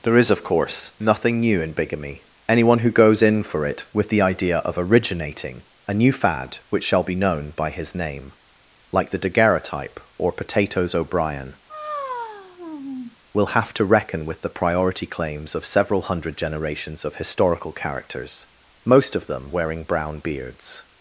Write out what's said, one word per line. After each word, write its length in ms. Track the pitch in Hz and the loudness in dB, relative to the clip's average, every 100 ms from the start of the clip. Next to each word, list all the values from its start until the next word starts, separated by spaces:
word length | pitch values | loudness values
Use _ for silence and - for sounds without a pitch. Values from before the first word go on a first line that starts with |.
There 140 | 120 117 | 6 6
is, 140 | 117 | 6
of 120 | 98 | 2
course, 500 | - 85 71 - - _ | 2 0 0 -4 -6 _
nothing 400 | 110 110 120 117 | 0 2 2 0
new 220 | 117 98 | 2 0
in 120 | 80 | -2
bigamy. 500 | 78 78 80 71 71 _ _ - | -4 -4 -6 -10 -14 _ _ 2
Anyone 300 | 117 117 117 | 4 6 6
who 120 | 117 | 4
goes 300 | 113 110 110 | 6 6 8
in 220 | 107 107 | 4 4
for 240 | 101 78 73 | -2 -2 -2
it 180 | - - | -4 -4
with 160 | 104 - | -2 0
the 120 | 107 | 2
idea 360 | 95 92 90 85 | 2 2 0 0
of 160 | - 85 | -2 -4
originating 880 | 90 117 110 90 73 - 71 62 - _ - | 4 4 4 -6 -4 -6 -6 -12 -20 _ -4
a 60 | |
new 180 | 101 123 | 2 4
fad 460 | 139 95 73 64 - _ | 4 0 0 -8 -12 _
which 140 | 98 | -2
shall 200 | - 95 | 2 2
be 120 | 90 | 2
known 380 | 90 98 78 73 | 0 0 0 -6
by 140 | 76 78 | -6 -6
his 240 | 73 76 | -4 -6
name, 400 | 90 82 69 67 - _ _ _ _ _ | -4 -6 -8 -14 -20 _ _ _ _ _
like 200 | 92 85 | -2 0
the 80 | 90 | -4
daguerreotype 800 | 95 98 110 82 - 73 67 - - - | 0 4 4 4 0 -6 -8 -14 -20 -4
or 140 | 87 | -4
potatoes 640 | - - 110 101 - 87 | -2 -2 0 0 0 0
O'Brien, 600 | 87 78 90 78 71 67 - _ 622 605 587 539 494 453 415 381 359 339 302 269 262 240 _ _ | 0 0 -2 -2 -6 -12 -16 _ -14 -10 -8 -8 -10 -10 -14 -20 -16 -14 -12 -10 -10 -12 _ _
will 200 | - - | 0 2
have 200 | 117 110 | 2 -2
to 100 | - | -2
reckon 400 | 98 107 - 85 | 4 4 2 -6
with 160 | 78 78 | -6 -8
the 80 | 82 | -8
priority 560 | - 87 87 92 92 | -2 0 2 0 -2
claims 480 | 90 - 80 76 78 | -6 -6 -6 -6 -6
of 120 | 80 | -4
several 380 | - 101 101 98 | 2 2 2 -2
hundred 340 | - 90 80 73 | -2 -4 -4 -4
generations 680 | 78 78 78 76 - 78 | -4 -4 -4 -6 -8 -6
of 100 | 76 | -6
historical 560 | - - - 92 85 80 | -4 -2 2 2 2 -6
characters, 760 | - 78 67 - 65 64 - - _ _ _ | -8 -8 -8 -8 -10 -4 -6 -6 _ _ _
most 320 | 113 131 135 | 4 4 4
of 120 | 90 - | -4 -6
them 240 | 67 67 | -8 -4
wearing 340 | 87 80 82 | -2 -2 -4
brown 360 | 80 85 78 78 | -2 -2 -2 -6
beards. 640 | 82 69 64 - - - - _ | -6 -6 -8 -6 -6 -6 -14 _